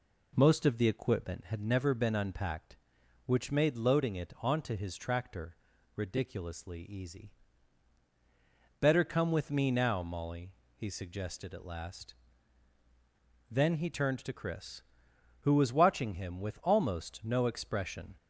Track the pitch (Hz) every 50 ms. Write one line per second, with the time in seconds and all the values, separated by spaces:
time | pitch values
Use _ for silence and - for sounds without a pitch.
0 | _ _ _ _ _ _ - 127 131 156 156 - - 147 117 113 120 110 104 -
1 | - - 117 - - - 92 90 - - 120 104 104 110 120 127 131 143 131 113
2 | 120 113 110 104 101 98 90 - 101 87 80 78 _ _ - _ _ _ _ _
3 | _ _ _ _ _ - 127 120 - - 143 147 156 156 123 117 113 123 135 151
4 | 139 117 98 90 87 - - - - 120 147 160 - - 120 92 104 95 - -
5 | - - 123 127 120 - - 90 80 85 - _ _ _ _ _ _ _ _ -
6 | 107 92 - 127 131 - - 101 85 85 82 - - 92 87 85 85 - 101 95
7 | 92 85 82 - 101 101 _ _ _ _ _ _ _ _ _ _ _ _ _ _
8 | _ _ _ _ _ _ _ _ _ _ _ _ _ _ _ _ - 147 160 175
9 | 165 - - 165 165 165 160 156 - - 143 143 139 135 123 123 123 120 107 92
10 | 87 85 87 85 82 82 85 85 90 95 - _ _ _ _ _ 113 101 - -
11 | 104 87 87 101 92 90 - - - 90 92 82 82 87 85 82 82 87 - -
12 | - - - _ _ _ _ _ _ _ _ _ _ _ _ _ _ _ _ _
13 | _ _ _ _ _ _ _ _ _ _ 110 127 143 165 170 147 165 170 - -
14 | 143 135 131 123 - - 127 - - 95 85 - - - - - _ _ _ _
15 | _ _ _ _ _ _ _ _ _ 143 147 143 143 113 123 147 170 190 - -
16 | 139 107 95 92 98 87 87 92 101 107 - - - 170 202 220 175 113 90 82
17 | - - - - - 110 120 127 123 120 113 - - - - 101 95 - - 95
18 | 87 85 92 - _